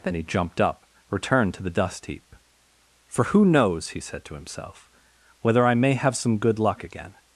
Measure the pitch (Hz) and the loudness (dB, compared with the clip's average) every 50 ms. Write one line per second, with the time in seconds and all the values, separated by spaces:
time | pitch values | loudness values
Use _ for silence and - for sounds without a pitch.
0 | - 95 87 82 80 - - 101 87 85 _ - 104 87 73 _ _ _ _ _ | -4 -4 -4 -4 -6 -2 -2 -2 -2 -2 _ 0 0 0 0 _ _ _ _ _
1 | _ _ 101 95 - - 131 131 113 92 - - 95 92 85 107 95 90 - - | _ _ -6 -6 -2 0 2 2 2 0 -2 -6 -8 -4 -2 -2 -2 -2 -4 -12
2 | - - 73 - _ _ - - _ _ _ _ _ _ _ _ _ _ _ _ | -12 -12 -14 -14 _ _ -20 -20 _ _ _ _ _ _ _ _ _ _ _ _
3 | _ _ - - 117 - - 208 208 185 160 143 120 98 85 82 - - - 87 | _ _ -2 -2 0 4 4 4 6 6 6 4 4 2 0 -4 -8 -10 -10 -12
4 | - - - - _ - 80 71 73 - - - - - - - - _ _ _ | -12 -10 -14 -14 _ -14 -16 -14 -14 -14 -14 -14 -14 -14 -16 -20 -20 _ _ _
5 | _ _ _ _ _ _ _ _ - 117 110 123 123 123 120 117 127 139 135 123 | _ _ _ _ _ _ _ _ 0 2 4 4 4 4 4 4 2 2 2 2
6 | - 135 120 - - 123 110 104 123 113 107 107 107 104 - - - - - - | 0 -2 -2 0 -2 -2 0 2 2 0 2 2 0 0 0 -2 -12 -16 -14 -16
7 | 78 87 101 _ _ _ _ | -16 -16 -20 _ _ _ _